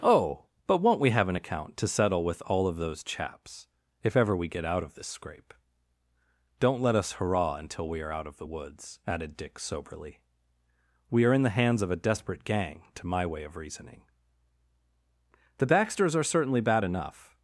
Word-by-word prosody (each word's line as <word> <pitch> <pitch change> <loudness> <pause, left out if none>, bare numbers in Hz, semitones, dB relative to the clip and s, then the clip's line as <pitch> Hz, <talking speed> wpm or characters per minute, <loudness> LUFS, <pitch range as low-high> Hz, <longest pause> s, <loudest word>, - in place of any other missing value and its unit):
"Oh, 485 -2 +4 0.2
but 190 - +5
won't 230 +4 +5
we 135 -3 +5
have 100 -4 +3
an 90 - -1
account 90 - -6
to - - -1
settle 95 -5 +2
with 85 -1 -3
all 95 -1 +2
of 85 -2 -4
those 80 -2 -5
chaps, 60 - -8 0.3
if - - -1
ever 110 -6 +5
we 85 -1 -3
get 85 0 -6
out 90 +1 -1
of 75 - -15
this - - -11
scrape." - - -13 1.0
"Don't 125 0 +2
let 120 -3 +4
us 105 - 0
hurrah 90 -5 0
until 80 +2 -8
we 80 -1 -5
are 80 0 -7
out 80 -1 -6
of 75 0 -17
the - - -12
woods," 80 +1 -12
added 80 -3 -5
Dick - - -12
soberly. - - -9 0.9
"We 120 0 +5
are 120 - +6
in 135 0 +5
the 125 -3 +1
hands 120 -2 +4
of 100 - -1
a 90 -2 -3
desperate 110 -1 -2
gang, 95 -6 -3
to - - -12
my 90 0 0
way 80 -3 -6
of 75 +2 -14
reasoning." 80 -3 -13 1.5
"The 135 - +2
Baxters 195 0 +4
are 160 - +3
certainly 140 -6 +2
bad 110 -2 +3
enough." 90 -1 -6
95 Hz, 195 wpm, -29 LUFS, 80-120 Hz, 1.5 s, are